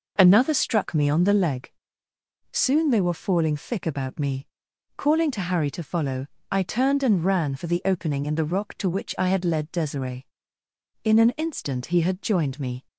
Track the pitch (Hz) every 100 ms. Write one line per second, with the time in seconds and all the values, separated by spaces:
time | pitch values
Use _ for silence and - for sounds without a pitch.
0 | _ - 180 202 262 302 - 220 - 151
1 | 143 156 180 202 170 127 - _ _ _
2 | _ _ _ _ _ - - 294 320 226
3 | 175 175 - 175 160 147 - 220 160 143
4 | 131 - 143 135 - _ _ _ _ -
5 | 285 320 320 233 175 180 147 - 160 170
6 | 143 131 135 - _ 196 185 233 262 285
7 | 262 190 175 190 147 135 160 175 196 185
8 | 156 139 143 151 156 180 208 - 185 185
9 | - - 185 190 175 160 151 170 151 139
10 | 131 127 - _ _ _ _ _ _ _
11 | 220 220 226 - 320 - 143 127 - 175
12 | 165 185 - 190 147 131 131 123 _